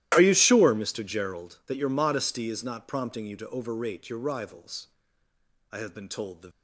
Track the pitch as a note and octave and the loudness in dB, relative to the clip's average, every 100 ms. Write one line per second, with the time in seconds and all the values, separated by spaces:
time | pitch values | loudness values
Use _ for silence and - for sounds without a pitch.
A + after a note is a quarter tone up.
0 | _ E3+ F#3 F#3+ - B3 D#3+ A2 G#2 - | _ 6 8 8 6 8 6 4 -4 -8
1 | G2+ G#2 G2 F2 F2 - - C3+ C#3 C3+ | -6 -6 -6 -8 -14 -20 -10 -6 -4 0
2 | D#3 C#3+ - B2+ A2+ A2 B2 A2+ - C#3 | 0 0 -4 -6 -6 -6 -8 -12 -8 -8
3 | B2 A2+ G#2 G2+ A2 B2+ A#2 A2+ A#2 F2 | -6 -8 -10 -12 -10 -10 -8 -6 -6 -8
4 | - A#2 C3+ C3 G2+ F2 - - - _ | -12 -8 -6 -6 -10 -14 -16 -16 -16 _
5 | _ _ _ _ _ _ _ G2+ G#2+ G#2 | _ _ _ _ _ _ _ -12 -12 -12
6 | G2 - G2+ E2+ F#2 _ | -12 -10 -10 -12 -20 _